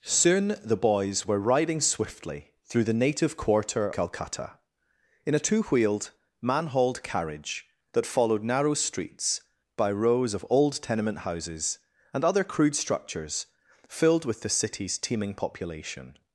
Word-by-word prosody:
Soon 195 +4 +5
the 110 0 +1
boys 100 -2 +1
were 105 - +2
riding 150 +10 +2
swiftly 75 - -1
through 120 -1 +1
the 115 0 +1
native 150 +4 +1
quarter 105 -1 +1
Calcutta, - - -6 0.7
in 150 - +2
a 150 - +2
two 215 +5 +2
wheeled, 105 - +1 0.3
man 150 +7 0
hauled 130 -2 +1
carriage 75 -3 -5 0.3
that - - +2
followed 110 -4 +2
narrow 140 +5 +2
streets 150 0 -1 0.3
by 100 - +1
rows 120 +3 +2
of 100 - -6
old 145 +2 +4
tenement 110 -4 -2
houses 85 -1 -4 0.3
and - - -2
other 190 +3 +4
crude 150 -4 +2
structures 75 - -3 0.4
filled 160 0 +3
with 115 -2 -4
the 110 - -5
city's 100 -3 0
teeming 100 -1 -3
population. 75 -9 -8
115 Hz, 140 wpm, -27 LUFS, 100-145 Hz, 0.7 s, Soon